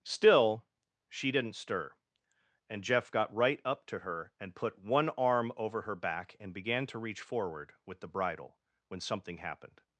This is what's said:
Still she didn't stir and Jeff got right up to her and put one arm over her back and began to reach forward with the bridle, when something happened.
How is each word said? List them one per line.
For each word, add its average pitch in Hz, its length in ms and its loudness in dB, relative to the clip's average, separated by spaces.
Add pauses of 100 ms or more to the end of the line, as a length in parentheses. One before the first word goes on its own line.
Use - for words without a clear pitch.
Still 120 600 6 (440)
she - 220 -2
didn't 120 240 0
stir 90 380 -4 (760)
and 104 140 -8
Jeff 120 260 2
got 110 260 0
right 123 300 4
up 135 220 -4
to 98 140 -6
her 85 400 -8
and 95 160 -10
put 110 240 -4
one 135 300 2
arm 123 460 2
over 110 280 -4
her 104 100 -6
back 87 460 -6
and 98 120 -12
began 117 360 -4
to 117 100 -12
reach 110 240 -8
forward 87 520 -6 (120)
with 92 140 -12
the 92 80 -12
bridle, 82 500 -4 (300)
when 92 120 -10
something 90 380 -6
happened. 82 440 -12 (180)